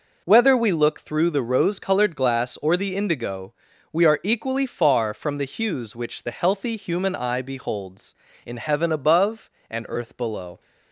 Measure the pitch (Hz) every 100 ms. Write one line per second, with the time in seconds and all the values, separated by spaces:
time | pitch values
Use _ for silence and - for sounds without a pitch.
0 | _ _ - 220 247 254 226 165 151 -
1 | - 156 170 147 117 127 175 202 - 190
2 | 208 156 127 117 123 - 151 180 196 190
3 | 208 143 110 95 95 _ _ _ _ 160
4 | 165 151 202 226 262 262 269 - 156 127
5 | 110 107 156 143 135 - 220 147 110 113
6 | 120 - - - 180 202 240 220 - 170
7 | 190 175 123 123 127 135 - 107 95 95
8 | - - _ _ - 120 156 147 165 156
9 | 139 170 208 226 - _ _ 117 117 120
10 | 117 - 117 104 90 85 _ _ _